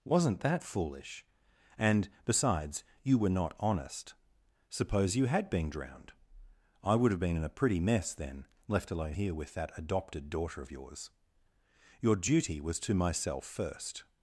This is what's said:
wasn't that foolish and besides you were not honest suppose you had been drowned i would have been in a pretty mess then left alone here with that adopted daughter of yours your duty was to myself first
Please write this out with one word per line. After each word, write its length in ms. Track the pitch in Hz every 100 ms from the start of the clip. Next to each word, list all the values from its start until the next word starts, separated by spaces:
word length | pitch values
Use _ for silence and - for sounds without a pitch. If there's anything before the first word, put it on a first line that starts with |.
wasn't 360 | - 175 165 90
that 220 | 139 -
foolish 600 | - 104 80 69 - - _ _ _ _ _ -
and 320 | 107 107 98 -
besides 580 | - 110 135 82 76 73 - _
you 140 | 131 131
were 120 | 101
not 260 | 92 85 -
honest 540 | 107 95 65 - - - _ _ _ _ _
suppose 460 | - - 101 98
you 100 | 113
had 240 | 131 180 202
been 200 | 92 78
drowned 440 | 73 65 64 - - _ - - _ _ _
i 120 | 98
would 160 | 113 120
have 80 | 92
been 180 | 87 82
in 60 |
a 60 | 78
pretty 300 | - 131 90
mess 340 | 90 113 -
then 340 | - 71 67 67 _ -
left 220 | 104 -
alone 220 | 85 78
here 240 | 80 101
with 180 | 78 76
that 160 | - 78 -
adopted 520 | 80 95 - 80 71
daughter 320 | 80 82 -
of 100 | 65
yours 400 | 69 65 - - _ _ _ _ _ _ _ - -
your 140 | 117
duty 460 | 104 90 160 - 76
was 180 | 76 82
to 140 | -
myself 500 | 95 87 82 - 67
first 580 | - - 87 - - - - _